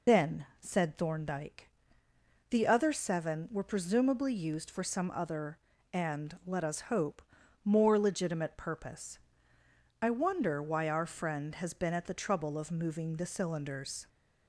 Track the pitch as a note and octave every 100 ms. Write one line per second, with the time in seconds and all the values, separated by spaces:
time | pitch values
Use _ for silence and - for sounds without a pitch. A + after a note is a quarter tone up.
0 | - G#3+ D#3 D#3+ C#3+ _ - G#3 E3+ -
1 | E3 D#3+ D#3 C#3+ D3+ - - _ _ _
2 | _ _ _ _ _ A#3 - A#3 D#4 D4
3 | - F3 E3 D#3 E3+ G3+ G3 G3+ E3+ A3+
4 | C4 B3+ C4+ A3 D#3+ D#3 - - F#3 -
5 | F3+ - E3+ D#3 D3 D#3 _ _ _ F3+
6 | E3 D3 D3+ E3 F3+ F#3 D#3 D3+ - A3+
7 | D3 - _ - - _ G#3 G#3+ G#3+ G#3+
8 | G#3 F3+ F3+ E3 D#3+ - - D#3 - D#3+
9 | - - _ _ _ _ _ _ _ _
10 | A3+ A#3 F4 F#4 G3+ D3 D3+ D#3+ D#3 D#3
11 | E3 - E3 D3 D3+ D3+ F3 - F3 F3
12 | - F3+ - F#3+ D3+ D3+ D#3 E3 E3 D#3
13 | D#3+ D#3+ F3 - F3 D#3 C#3+ C3+ C3+ -
14 | - _ _ _